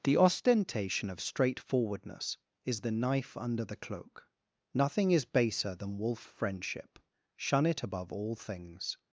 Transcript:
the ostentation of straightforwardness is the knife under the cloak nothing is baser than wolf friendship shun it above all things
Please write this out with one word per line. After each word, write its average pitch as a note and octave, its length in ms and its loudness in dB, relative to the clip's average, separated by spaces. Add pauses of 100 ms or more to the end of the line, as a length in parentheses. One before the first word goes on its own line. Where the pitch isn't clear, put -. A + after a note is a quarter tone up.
the C#3 140 4
ostentation F3+ 920 2
of F2+ 80 -10
straightforwardness - 1160 -2 (280)
is A2+ 160 -4
the A2+ 80 -2
knife B2+ 480 0
under A#2 260 -2
the G#2 120 -6
cloak - 540 -12 (440)
nothing F3+ 380 2
is D#3 140 4
baser G#2+ 500 0
than G2+ 220 -6
wolf A2+ 220 -2
friendship - 800 -6 (360)
shun C#3 300 2
it E3 180 0
above F#2 280 -6
all G#2+ 240 -4
things F2 600 -8 (220)